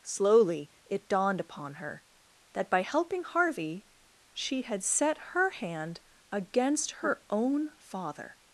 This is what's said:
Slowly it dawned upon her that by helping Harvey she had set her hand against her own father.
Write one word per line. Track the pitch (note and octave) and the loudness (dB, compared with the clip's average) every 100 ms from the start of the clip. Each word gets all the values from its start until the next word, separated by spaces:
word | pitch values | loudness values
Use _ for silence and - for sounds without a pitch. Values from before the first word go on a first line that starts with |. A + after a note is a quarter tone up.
Slowly | - - G3 A3+ F#3+ D#3 D3 _ | -8 0 8 8 8 0 -6 _
it | - G3 - | -8 -8 0
dawned | G3 G3 F#3 | 2 2 0
upon | - - C#3+ | -4 -10 -12
her | C#3+ D3 - _ _ _ _ _ | -10 -12 -12 _ _ _ _ _
that | - G3 | -6 0
by | F#3 | 0
helping | - D4+ F4 F#4 | 2 0 0 -4
Harvey | E4 E4 F4 B3 D#3 F3 - _ _ _ _ | -2 2 2 0 -6 -8 -12 _ _ _ _
she | - - C4 | -10 -4 -4
had | A#3+ G3+ | -4 -4
set | - - D4 D4+ | 0 2 2 0
her | - F4 F#4+ | -4 0 0
hand | - F3 E3 D#3+ E3+ - - _ | 0 -8 -6 -8 -10 -16 -20 _
against | G3+ F#3 B3 C4 D4 - | -6 -2 0 2 0 -2
her | - D#4 - _ | -4 -2 -2 _
own | G#3 B3+ C#4+ D4+ - | 0 2 0 -2 -8
father. | - F#3+ E3+ D3 - - _ | -12 -8 -8 -8 -16 -18 _